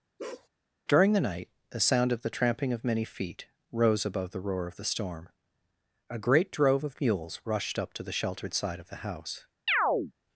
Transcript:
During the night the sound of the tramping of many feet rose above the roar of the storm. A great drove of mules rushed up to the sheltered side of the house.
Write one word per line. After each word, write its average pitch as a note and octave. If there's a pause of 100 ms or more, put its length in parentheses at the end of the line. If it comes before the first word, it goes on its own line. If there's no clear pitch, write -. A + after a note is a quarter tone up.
(880)
During F#3+
the G#3
night F#2 (220)
the A2+
sound B2
of A#2
the A#2
tramping B2
of A#2
many A2+
feet - (260)
rose A2+
above F#2+
the G2
roar F#2
of F2
the F#2+
storm. F2 (800)
A A#2
great C3
drove C#3
of C#3+
mules F2+
rushed G#2+
up F#2
to -
the F#2+
sheltered -
side F2
of F2
the G2
house. F2 (880)